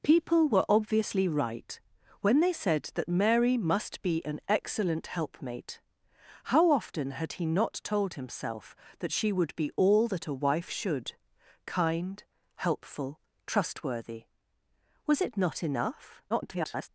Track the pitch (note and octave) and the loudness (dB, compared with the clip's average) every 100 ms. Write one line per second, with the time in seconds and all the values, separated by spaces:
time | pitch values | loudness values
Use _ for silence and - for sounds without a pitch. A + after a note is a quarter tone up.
0 | - E4 - E4 D4+ G3+ - G#3+ G#3+ A3 | 6 4 4 4 6 4 4 2 2 0
1 | G#3 F#3+ F#3 D3+ A#2 A#2 - - _ _ | 0 0 0 0 -2 -4 -12 -18 _ _
2 | _ - G3 C4+ F4 E4 G3 D3+ - - | _ -2 2 4 4 0 0 0 0 -6
3 | - F3+ G#3 A#3 A#3+ B3+ E3+ G3 - - | 0 2 4 4 2 2 2 0 -2 -6
4 | F#3 E3 - D3+ - G#3 - - F#3 D#3+ | -2 -2 -4 -8 -2 -2 -2 -2 -2 -2
5 | - F3+ D#3 - C3 B2 - - _ _ | -4 -6 -6 -6 -10 -8 -12 -18 _ _
6 | _ _ - - - C#4 F4 C#4 - - | _ _ -20 -18 0 4 6 4 0 -4
7 | C3+ C3 D#3 - E3 E3 A3+ - - G#3 | -4 -4 -6 -4 0 0 0 -4 -4 -2
8 | G3 - B2+ - B2+ A2+ - - - - | -2 -6 -10 -6 -6 -6 -10 -20 -20 -8
9 | E3 - G#3+ F#3 E3 - D3+ - F#3+ G#3 | -6 -2 0 0 -2 -2 -4 2 4 4
10 | A#3 F3 - C3+ C#3 D#3 - - G3 C#3 | 2 -2 -4 -2 0 0 -4 -6 -2 -4
11 | - - _ _ _ _ - F#3 E3 E3 | -4 -16 _ _ _ _ -6 0 0 0
12 | F3+ G3 _ _ _ - F3+ D#3 - - | -4 -8 _ _ _ -4 -2 -2 -4 -8
13 | C3+ D3+ _ _ - G#3+ F3 - C#3+ A#2 | -8 -8 _ _ -2 -2 -2 -6 -6 -6
14 | A2+ A2+ _ _ _ _ _ _ _ _ | -6 -12 _ _ _ _ _ _ _ _
15 | - D4 F4 G3 F3+ - D#3+ C3 E3 - | -2 0 0 0 0 0 -2 0 -2 -4
16 | - - _ A3 - F3+ E3 B2 - | -20 -20 _ -4 -2 -4 -4 -6 -8